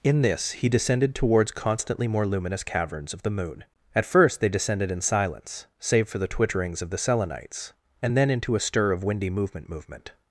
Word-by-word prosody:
In 140 0 +4
this 115 - +1
he 125 - -1
descended 125 +2 +2
towards 115 -5 +3
constantly 120 +2 -2
more 110 -1 0
luminous 95 -1 -3
caverns 75 -3 -4
of - - -14
the 110 - -2
moon. 90 -6 -6 0.3
At - - +2
first 180 -7 +6
they 110 - +2
descended 100 0 -1
in 90 -1 -5
silence, 100 -1 -1
save 110 -2 +2
for 105 - -6
the 95 -1 -2
twitterings 90 -6 -2
of 90 - -7
the - - -5
Selenites, 115 -6 -3 0.3
and 125 0 0
then 140 0 +5
into 120 -2 0
a - - +1
stir 105 0 +1
of 90 +1 -2
windy 100 -1 -2
movement 100 +1 -5
movement. 80 -3 -13
105 Hz, 200 wpm, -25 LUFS, 95-120 Hz, 0.3 s, first